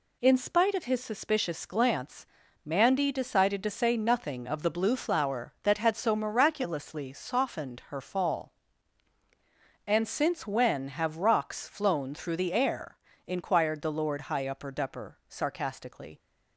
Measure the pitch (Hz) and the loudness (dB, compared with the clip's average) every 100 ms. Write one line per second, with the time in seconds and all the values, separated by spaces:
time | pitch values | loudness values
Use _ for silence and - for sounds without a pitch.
0 | _ _ 254 254 - 349 392 403 - 254 | _ _ 4 4 2 2 4 2 0 -2
1 | - 214 - 214 - 160 - 196 247 151 | -2 -10 -2 0 0 -6 -4 2 2 2
2 | 131 - - _ _ _ 151 170 240 262 | -4 -14 -20 _ _ _ -2 4 4 4
3 | 285 269 - 202 196 196 208 - 233 233 | 2 0 0 4 4 2 -4 0 0 2
4 | 214 240 - 127 120 151 160 170 190 247 | 2 0 0 -6 -4 -2 -2 2 0 0
5 | - 175 143 131 123 _ 202 202 226 214 | 0 0 0 -2 -8 _ 0 4 2 2
6 | 233 214 214 220 302 311 175 156 - 156 | 0 0 0 4 2 2 -4 -4 -6 -8
7 | 135 123 - 247 262 - 135 120 - 139 | -8 -10 -4 -2 -2 -4 -8 -10 -8 -10
8 | - 196 175 113 - _ _ _ _ _ | -4 -2 0 -2 -6 _ _ _ _ _
9 | _ _ _ _ _ _ _ _ - 220 | _ _ _ _ _ _ _ _ 0 0
10 | 220 - 311 349 - 208 247 143 139 135 | 0 0 0 0 -2 2 2 2 -4 -2
11 | 160 160 202 185 - - - - 202 156 | -4 2 2 2 0 -10 -12 -2 0 0
12 | 135 147 - 165 185 190 269 123 - - | -2 -6 -4 -2 0 2 0 -2 -10 -16
13 | _ _ - 180 - 180 160 156 156 151 | _ _ -6 -6 2 2 2 0 -2 0
14 | 156 143 143 147 135 135 139 135 135 131 | -2 -2 -2 -2 -2 -6 -6 -4 -4 -6
15 | 104 - _ - 143 - 139 - 127 - | -12 -14 _ -6 -6 -2 -6 -6 -16 -14
16 | 151 156 _ _ _ | -16 -16 _ _ _